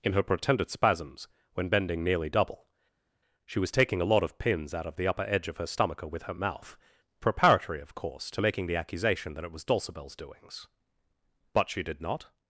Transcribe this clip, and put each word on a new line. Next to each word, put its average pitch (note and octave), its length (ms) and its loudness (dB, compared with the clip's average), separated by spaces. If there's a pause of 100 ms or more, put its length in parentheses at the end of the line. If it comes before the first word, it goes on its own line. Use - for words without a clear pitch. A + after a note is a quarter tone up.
"In G2+ 100 2
her G2 100 4
pretended G2 480 2
spasms, E2 560 0 (260)
when F2+ 160 -2
bending F2 340 2
nearly E2+ 260 2
double, - 400 0 (760)
she - 140 -4
was F#2 120 0
taking G#2+ 300 2
a F2 60 2
lot G#2 160 6
of - 160 -4
pins D#2 340 0
out E2 140 -6
of D#2+ 80 -10
the F#2 120 -2
upper F#2+ 160 0
edge G2+ 240 -2
of D#2+ 120 -8
her E2+ 80 -4
stomacher E2 400 -2
with D#2+ 160 -8
her F#2+ 100 -8
mouth, - 440 -6 (440)
preparatory G#2+ 600 4
of - 140 -18
course, - 360 -8
to - 100 -4
making G2+ 280 2
the E2+ 100 0
accusation E2+ 580 -2
that D#2+ 100 -8
it E2+ 60 -10
was D#2+ 140 -14
Dulcibel's D#2+ 500 -4
doings." - 540 -16 (840)
"But G2+ 160 2
she F#2 140 -6
did D2+ 180 -8
not?" F#2+ 300 -6 (180)